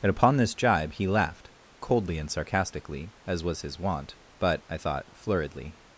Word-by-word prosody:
And 100 Hz, -, +5 dB
upon 120 Hz, +8 st, +6 dB
this 115 Hz, -3 st, +3 dB
jibe 80 Hz, -11 st, +3 dB
he 95 Hz, -, -2 dB
laughed, 105 Hz, +3 st, +1 dB, 0.3 s
coldly 100 Hz, -9 st, +1 dB
and 75 Hz, 0 st, -6 dB
sarcastically, 75 Hz, +5 st, -3 dB
as 90 Hz, -3 st, -2 dB
was 85 Hz, -3 st, -2 dB
his 70 Hz, +2 st, -9 dB
wont, 85 Hz, -7 st, -3 dB, 0.2 s
but, -, -, +2 dB
I -, -, -4 dB
thought, -, -, -4 dB
flurriedly. -, -, -3 dB
90 Hz, 170 wpm, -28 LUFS, 75-110 Hz, 0.3 s, upon